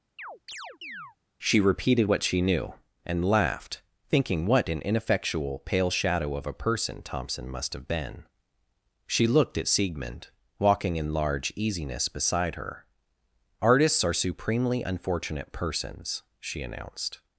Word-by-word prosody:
She - - +5
repeated 105 +4 +4
what 100 - +2
she 90 - +2
knew, 90 -2 0 0.3
and 85 0 -2
laughed, 105 +3 +1 0.3
thinking 95 - +1
what 125 -6 +4
an 80 -3 -3
ineffectual 85 -9 -1
pale 95 -1 +1
shadow 85 -7 0
of 70 +1 -8
a 75 - -4
person 115 -1 -2
Thompson 65 - -6
must 65 -1 -5
have - - -10
been. - - -5 0.8
She 115 - +3
looked 135 +3 +3
at - - -2
Siegmund, 75 -11 0 0.3
walking 100 -3 +3
in 75 -1 -3
large 75 -3 -1
easiness 85 - -1
beside 85 -1 0
her. - - -10 0.8
"Artists 140 +4 +6
are 85 - +1
supremely 115 +8 0
unfortunate 85 -5 -4
persons," - - -4 0.2
she - - -6
announced. - - -7
90 Hz, 130 wpm, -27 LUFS, 80-110 Hz, 0.8 s, Artists